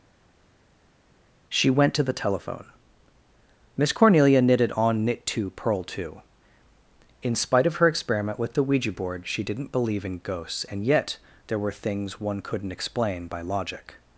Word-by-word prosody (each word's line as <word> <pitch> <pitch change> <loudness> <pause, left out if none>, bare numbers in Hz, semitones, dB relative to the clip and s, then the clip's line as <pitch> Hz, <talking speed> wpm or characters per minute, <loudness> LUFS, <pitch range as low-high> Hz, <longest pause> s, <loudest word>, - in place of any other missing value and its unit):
She 135 - +4
went 145 +2 +4
to 150 - +3
the 130 -1 -1
telephone. 95 -7 -4 1.1
Miss 145 +2 +2
Cornelia 145 - +7
knitted 125 -1 +4
on 110 0 +1
knit 120 0 -2
two 100 -5 -2
purl 100 -6 -2
two - - -9 1.0
In 120 -2 -1
spite 125 +5 +3
of 170 - 0
her 170 - +6
experiment 105 -10 -1
with 115 - -4
the 145 - +3
ouija 135 -6 0
board 90 0 -7
she 110 - -2
didn't 120 +8 -7
believe 110 -6 -1
in 95 -2 -6
ghosts 85 -2 -5
and 100 +1 -8
yet 145 +4 +2 0.3
there 110 - -2
were 105 -1 -3
things 100 -1 -6
one 105 -1 -4
couldn't 95 0 -6
explain 95 -4 -3
by 85 0 -8
logic. 95 +1 -6
110 Hz, 155 wpm, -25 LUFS, 100-130 Hz, 1.1 s, Cornelia